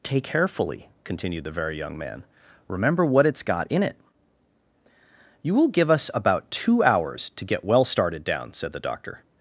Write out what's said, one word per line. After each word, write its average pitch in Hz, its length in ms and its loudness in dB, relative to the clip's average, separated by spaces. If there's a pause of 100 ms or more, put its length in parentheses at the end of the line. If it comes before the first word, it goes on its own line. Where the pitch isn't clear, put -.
"Take 135 240 -2
carefully," 120 680 -4 (140)
continued 87 400 -6
the 78 80 -8
Very 80 260 -4
Young 76 200 -10
Man. 67 260 -10 (440)
"Remember 131 360 0
what 139 220 4
it's 151 160 -2
got 87 300 -2
in 170 100 0
it." - 140 -4 (1500)
"You 165 120 0
will 302 140 4
give 170 220 2
us 156 240 4
about 98 380 0
two 233 320 2
hours 82 480 0
to - 120 -10
get 98 200 -2
well 120 200 6
started 82 400 0
down," 67 300 -4
said - 200 -6
the 73 60 -8
Doctor. - 420 -8 (200)